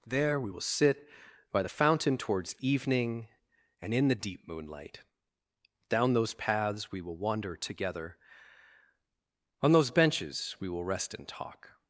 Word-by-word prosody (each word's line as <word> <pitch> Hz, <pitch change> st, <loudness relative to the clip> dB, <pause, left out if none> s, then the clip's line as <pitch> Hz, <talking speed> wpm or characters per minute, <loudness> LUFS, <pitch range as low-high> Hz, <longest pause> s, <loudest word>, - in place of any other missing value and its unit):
There 145 Hz, +4 st, +1 dB
we 120 Hz, -6 st, -5 dB
will 95 Hz, -, -10 dB
sit 145 Hz, 0 st, +2 dB, 0.4 s
by -, -, +2 dB
the -, -, -3 dB
fountain 150 Hz, -3 st, +3 dB
towards 90 Hz, -7 st, -3 dB
evening 125 Hz, -4 st, 0 dB, 0.5 s
and 110 Hz, -, -5 dB
in 135 Hz, +2 st, +4 dB
the 130 Hz, -, +4 dB
deep 100 Hz, -4 st, -9 dB
moonlight. 75 Hz, -3 st, -12 dB, 0.9 s
Down 125 Hz, +3 st, +3 dB
those 115 Hz, -1 st, +1 dB
paths 105 Hz, -1 st, -2 dB
we 95 Hz, -1 st, -7 dB
will 85 Hz, -1 st, -10 dB
wander 105 Hz, -2 st, -3 dB
together. 80 Hz, +2 st, -6 dB, 1.4 s
On 145 Hz, +3 st, +6 dB
those 155 Hz, -6 st, +6 dB
benches 155 Hz, -, +2 dB
we 95 Hz, -, -6 dB
will 85 Hz, 0 st, -5 dB
rest 95 Hz, +1 st, -3 dB
and -, -, -13 dB
talk. -, -, -13 dB
115 Hz, 145 wpm, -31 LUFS, 95-135 Hz, 1.4 s, On